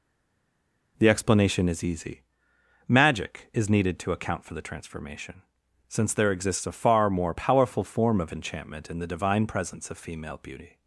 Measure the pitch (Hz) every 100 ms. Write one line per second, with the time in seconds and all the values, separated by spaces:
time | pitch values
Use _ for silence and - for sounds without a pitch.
0 | _ _ _ _ _ _ _ _ _ _
1 | 110 104 - 104 98 - 90 82 90 80
2 | - - _ _ _ _ _ _ - 123
3 | 151 110 76 - - 120 101 104 92 82
4 | - 85 - 85 - 80 - 80 - -
5 | 71 73 - 95 _ _ _ _ _ -
6 | 107 - 107 90 98 87 90 - 120 110
7 | 104 92 87 82 - 135 123 - 95 -
8 | 117 107 82 80 - 78 76 76 - 82
9 | 85 85 98 104 107 104 90 - - -
10 | - 82 78 69 - 67 - _